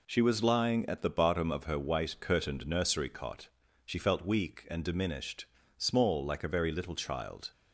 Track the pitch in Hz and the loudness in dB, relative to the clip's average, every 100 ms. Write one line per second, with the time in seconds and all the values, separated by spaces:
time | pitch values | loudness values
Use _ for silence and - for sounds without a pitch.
0 | - - 117 107 117 117 117 117 - 90 | 2 4 4 4 4 4 4 0 -2 -2
1 | - 80 85 85 82 71 - 73 71 80 | -2 4 4 4 0 -2 -2 -4 0 0
2 | 80 - - 87 73 67 71 85 87 82 | 0 -6 0 0 2 -6 -2 0 0 0
3 | 67 - 62 - - _ _ _ - 87 | -4 -6 -10 -10 -18 _ _ _ -8 -2
4 | 101 85 87 107 85 - - 82 82 87 | 0 0 0 0 -2 -8 -8 -4 -2 -2
5 | 95 69 - - - _ _ _ - 123 | -2 -4 -8 -12 -16 _ _ _ 0 2
6 | 117 78 71 73 82 87 82 80 87 82 | 4 2 -2 -4 -2 0 0 -2 -6 -8
7 | - 65 50 50 - _ _ | -6 -6 -8 -12 -16 _ _